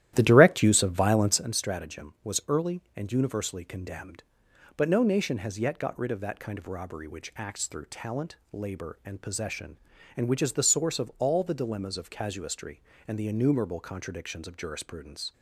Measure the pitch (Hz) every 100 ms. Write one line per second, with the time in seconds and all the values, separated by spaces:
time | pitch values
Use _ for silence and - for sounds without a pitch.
0 | _ - 110 120 180 - 107 104 98 90
1 | 95 110 104 - 117 107 - 90 80 -
2 | 76 _ 110 95 - 147 175 180 _ -
3 | 101 123 135 110 - 92 85 95 90 82
4 | - - _ _ _ _ - - 151 196
5 | 240 196 - 117 104 98 120 - 135 -
6 | 123 104 101 - - 101 90 92 90 80
7 | 78 80 - - 101 - - 78 73 -
8 | 117 123 165 - _ 104 104 95 82 -
9 | 101 98 - 101 104 - 78 - _ -
10 | - - 120 131 139 - 127 147 165 -
11 | 117 - 131 170 180 143 120 104 95 92
12 | - - 104 95 78 - 76 73 _ -
13 | - 107 107 110 131 135 98 85 - 92
14 | 90 87 - 87 80 82 82 76 - 82
15 | 73 82 - _